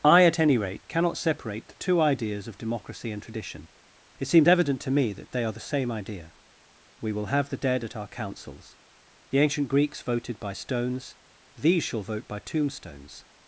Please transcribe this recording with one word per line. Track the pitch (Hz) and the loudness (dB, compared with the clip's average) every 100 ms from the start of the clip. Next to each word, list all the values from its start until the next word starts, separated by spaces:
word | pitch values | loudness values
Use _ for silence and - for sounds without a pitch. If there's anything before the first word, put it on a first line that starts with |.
I, | 151 175 | 8 8
at | 175 165 | 8 6
any | 156 123 | 4 4
rate, | 98 98 - | 2 -6 -4
cannot | 165 170 - | 0 0 0
separate | 165 151 117 107 - | -2 -2 -4 -8 -10
the | |
two | - - 175 | -8 0 4
ideas | 156 135 110 104 104 | 4 2 -2 -4 -8
of | 98 | -8
democracy | 113 117 - - 117 | -4 -4 -6 -10 -8
and | 104 | -8
tradition; | - 110 - - - _ _ _ _ - | -8 -10 -8 -14 -16 _ _ _ _ -8
it | 139 | 4
seems | 170 156 | 6 8
evident | 175 151 131 | 4 2 -2
to | 139 | 0
me | 139 120 | 2 0
that | 95 - | -2 -6
they | 127 | -2
are | 113 | -2
the | 107 | -4
same | - 143 123 | -4 -2 -2
idea. | 110 98 98 82 _ _ _ _ _ _ _ | -4 -6 -10 -12 _ _ _ _ _ _ _
We | 110 | -4
will | 107 104 | -2 0
have | 139 139 | -2 -2
the | - | -2
dead | 131 127 | 0 0
at | 113 113 | -2 -8
our | 101 | -10
councils. | - 104 - - 71 - - _ _ _ _ _ | -8 -8 -8 -14 -16 -20 -20 _ _ _ _ _
The | 135 | 2
ancient | 147 147 135 | 2 2 2
Greeks | 139 147 - | 2 2 -2
voted | - 120 - 113 | -4 -4 -4 -8
by | 101 | -8
stones; | 95 - 123 123 127 - - _ _ _ - | -8 -4 -2 -2 -4 -10 -20 _ _ _ -2
these | 139 185 | 2 2
shall | - 117 | 0 -6
vote | 98 107 - | -4 -8 -6
by | 104 | -10
tombstones. | - 156 147 - - 71 71 - - _ | -4 -2 -2 -4 -14 -16 -16 -20 -20 _